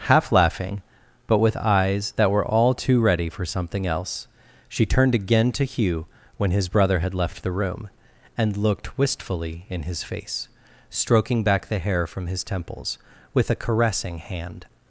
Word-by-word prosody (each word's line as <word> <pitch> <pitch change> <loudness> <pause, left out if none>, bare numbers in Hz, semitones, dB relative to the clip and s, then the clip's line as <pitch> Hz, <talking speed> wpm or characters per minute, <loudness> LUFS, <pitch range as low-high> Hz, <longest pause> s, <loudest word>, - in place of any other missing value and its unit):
Half - - +5
laughing, 95 +2 +3 0.5
but 110 - +5
with 110 +1 +3
eyes 100 0 +2
that 105 -3 +4
were 105 0 +2
all 115 +3 +4
too 130 0 +2
ready 90 -7 +3
for 90 +3 -6
something 90 +3 -4
else, 90 +1 -3 0.4
she - - +1
turned 130 -1 +3
again 115 +2 +3
to 140 - 0
Hugh 90 -11 -1 0.3
when 100 -3 0
his 95 -1 +1
brother 95 -2 +3
had 95 +4 -2
left 90 -2 -3
the 95 - -2
room 100 +3 -4 0.5
and 110 -3 0
looked 105 +3 -1
wistfully 90 - -2
in 90 -4 -5
his 85 +1 -5
face, - - -6 0.4
stroking 115 0 +2
back 100 -2 +2
the 105 - -2
hair 90 -2 -1
from 90 +1 -8
his 90 0 -3
temples 90 -4 -6 0.4
with - - +2
a - - +3
caressing 110 -7 0
hand. 85 +1 -9
95 Hz, 170 wpm, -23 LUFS, 90-110 Hz, 0.5 s, Half